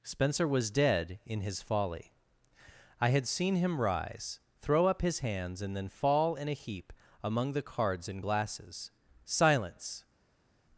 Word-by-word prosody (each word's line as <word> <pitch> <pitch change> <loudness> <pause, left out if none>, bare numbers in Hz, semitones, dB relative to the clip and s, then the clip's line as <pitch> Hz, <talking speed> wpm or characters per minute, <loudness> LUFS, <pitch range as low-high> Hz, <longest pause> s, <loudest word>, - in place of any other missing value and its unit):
Spencer 145 +5 +1
was 130 -7 +1
dead 105 - +2
in 110 -2 -5
his 100 0 -4
Folly. 100 -6 -3 0.9
I 120 - +4
had 135 -1 +3
seen 185 - +1
him 175 -4 +1
rise, 100 -6 -2 0.2
throw 155 +6 +4
up 190 -1 +1
his 175 -2 +1
hands 95 -6 -4
and 100 -1 -5
then 95 0 -5
fall 150 +8 +3
in 145 0 -6
a 150 - -1
heap 110 -10 -10 0.3
among 120 +6 0
the 145 +1 -1
cards 95 -8 -2
and 95 0 -8
glasses. 105 +1 -3 0.3
Silence! - - +2
115 Hz, 150 wpm, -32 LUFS, 100-145 Hz, 0.9 s, I